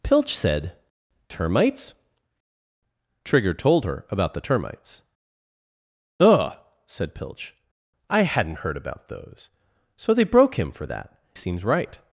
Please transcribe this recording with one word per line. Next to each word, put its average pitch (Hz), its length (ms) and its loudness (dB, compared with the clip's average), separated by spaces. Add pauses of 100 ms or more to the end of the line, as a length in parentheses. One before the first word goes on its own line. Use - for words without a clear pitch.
Pilch 285 320 2
said, 76 380 -2 (560)
"Termites?" 123 640 0 (1300)
Trigger 101 300 2
told 147 320 2
her 76 240 -6
about 95 240 -2
the - 80 -8
termites. - 640 -6 (1160)
"Ugh!" 170 380 6 (280)
said - 300 -6
Pilch. - 400 -14 (540)
"I 208 140 2
hadn't 92 360 -2
heard 76 180 -6
about - 320 -12
those. - 420 -16 (440)
So - 180 -2
they 226 100 4
broke 262 340 4
him 78 140 -2
for - 160 -10
that. 52 320 -12 (160)
Seems 90 300 -6
right." 139 340 -2 (200)